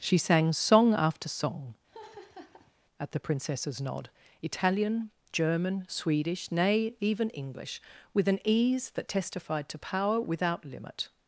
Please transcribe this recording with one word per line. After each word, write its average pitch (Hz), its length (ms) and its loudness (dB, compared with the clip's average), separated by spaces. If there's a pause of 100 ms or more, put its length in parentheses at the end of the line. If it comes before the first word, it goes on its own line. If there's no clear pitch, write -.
She - 140 4
sang 160 340 4
song 220 440 6
after 156 340 0
song, 135 460 -6 (1200)
at - 140 -8
the 147 80 -2
Princess's 135 600 -4
nod; 131 280 -6 (320)
Italian, 208 680 0 (240)
German, 170 560 0
Swedish, 156 600 -2
nay, 208 520 2
even 214 300 0
English, - 500 -10 (320)
with 196 160 4
an 196 160 2
ease 240 460 2
that - 180 -8
testified 165 580 -4
to 151 100 -12
power 208 440 -2
without 170 420 -2
limit. - 460 -10 (180)